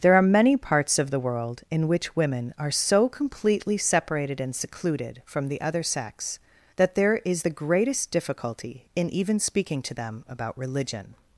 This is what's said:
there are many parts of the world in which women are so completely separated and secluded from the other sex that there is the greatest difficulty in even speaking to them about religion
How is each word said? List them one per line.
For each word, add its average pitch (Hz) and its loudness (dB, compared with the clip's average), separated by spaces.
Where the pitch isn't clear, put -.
there 180 8
are 190 8
many 220 6
parts - 0
of 139 0
the 139 0
world 120 -4
in 160 0
which 170 -2
women 127 0
are 147 -4
so 202 2
completely 214 -2
separated 147 -2
and 131 -4
secluded 131 -6
from 139 -4
the 139 -6
other 160 -2
sex - -6
that 185 4
there 208 2
is 180 -2
the 170 0
greatest 180 0
difficulty 123 -6
in 175 0
even 196 0
speaking 160 -2
to - -8
them 113 -8
about 120 -8
religion 127 -6